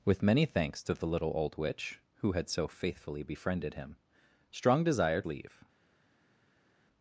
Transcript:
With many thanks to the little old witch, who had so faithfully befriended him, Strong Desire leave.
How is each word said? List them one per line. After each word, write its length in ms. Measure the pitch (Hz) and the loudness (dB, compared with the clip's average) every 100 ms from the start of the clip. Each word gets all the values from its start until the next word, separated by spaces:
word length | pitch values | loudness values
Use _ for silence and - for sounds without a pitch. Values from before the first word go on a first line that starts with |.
With 200 | - 95 | 2 4
many 220 | 104 123 | 4 4
thanks 360 | 160 - 76 - | 4 0 -2 -4
to 120 | - | -4
the 100 | 82 | -2
little 260 | 82 82 80 | 0 0 0
old 240 | 76 76 - | -2 -2 -2
witch, 400 | 76 - - - _ _ | -4 -4 -10 -12 _ _
who 100 | 107 | -2
had 180 | 87 78 | -2 -2
so 180 | - 76 | -2 -4
faithfully 540 | - 92 - - 73 | -2 -6 -6 -10 -8
befriended 540 | 73 78 - 90 76 | -8 -4 -2 -2 -4
him, 220 | 71 69 76 _ _ _ _ _ | -8 -14 -16 _ _ _ _ _
Strong 340 | - 127 139 | 0 4 4
Desire 360 | 170 120 82 82 85 | 4 2 2 2 -2
leave. 360 | 71 - - - _ _ _ _ _ _ _ _ _ _ _ _ _ | -8 -10 -20 -20 _ _ _ _ _ _ _ _ _ _ _ _ _